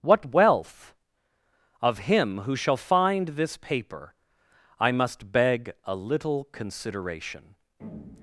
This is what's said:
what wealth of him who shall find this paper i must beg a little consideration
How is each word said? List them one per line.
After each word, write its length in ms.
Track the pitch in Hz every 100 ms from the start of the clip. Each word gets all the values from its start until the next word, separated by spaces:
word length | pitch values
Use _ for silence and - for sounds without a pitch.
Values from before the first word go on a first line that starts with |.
what 240 | - 220
wealth 720 | 139 151 214 117 82 - - _ _ _ _ _ _ _ _ _
of 180 | 120 104
him 400 | 101 208 113 95
who 180 | 101 135
shall 180 | -
find 540 | 131 - 185 185 196 175
this 280 | 147 156 -
paper 560 | - 135 107 78 - _ _ _ _ _ _ _
i 120 | 117
must 400 | 123 123 - 104
beg 420 | 120 127 120 113 -
a 100 | -
little 500 | 95 101 156 156 143
consideration 1080 | 139 - 104 - 117 101 90 80 - 73 80 _ _ _ 220 107 71 -